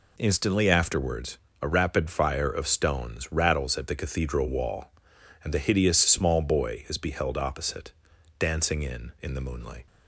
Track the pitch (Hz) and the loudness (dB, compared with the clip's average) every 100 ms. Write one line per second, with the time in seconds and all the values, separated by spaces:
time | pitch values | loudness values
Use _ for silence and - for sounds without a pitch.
0 | _ - 110 92 104 98 104 87 82 78 | _ -2 0 2 2 4 6 6 4 0
1 | 65 58 - - _ _ 73 87 90 - | -2 -6 -8 -14 _ _ 0 2 4 2
2 | 80 - 76 69 73 - 69 - 82 67 | 0 0 0 2 0 -2 -2 0 0 -2
3 | 60 58 - 78 85 78 67 - - 71 | -6 -10 -4 0 2 2 0 -6 -4 -6
4 | 85 - 76 71 65 65 58 50 - _ | -4 -2 0 0 0 -2 -2 -6 -12 _
5 | _ - - - 80 76 - 98 92 82 | _ -20 -20 -12 -4 0 2 4 4 4
6 | - - 90 82 76 76 58 57 - 64 | 4 4 4 2 2 0 0 -8 -10 -8
7 | - - 67 69 69 - - - - _ | -6 -4 -4 -2 -4 -4 -6 -8 -16 _
8 | _ _ - _ 82 80 - 76 71 60 | _ _ -20 _ 0 0 0 -2 -4 -8
9 | 58 - 67 65 64 62 57 60 - _ | -12 -10 -8 -6 -6 -8 -10 -14 -18 _